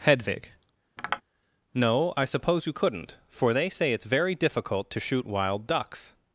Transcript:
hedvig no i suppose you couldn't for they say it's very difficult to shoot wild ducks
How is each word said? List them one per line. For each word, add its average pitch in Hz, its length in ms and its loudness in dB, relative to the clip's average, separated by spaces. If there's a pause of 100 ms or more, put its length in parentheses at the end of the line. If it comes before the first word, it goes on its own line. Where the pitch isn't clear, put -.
hedvig 123 400 4 (1300)
no 127 420 2
i 135 100 0
suppose 165 400 0
you 156 60 -4
couldn't 117 460 -2 (100)
for 117 260 2
they 160 160 0
say 151 220 0
it's 113 140 -2
very 156 280 2
difficult 110 560 -2
to 117 100 -4
shoot 127 260 0
wild 101 420 -2
ducks - 480 -4 (200)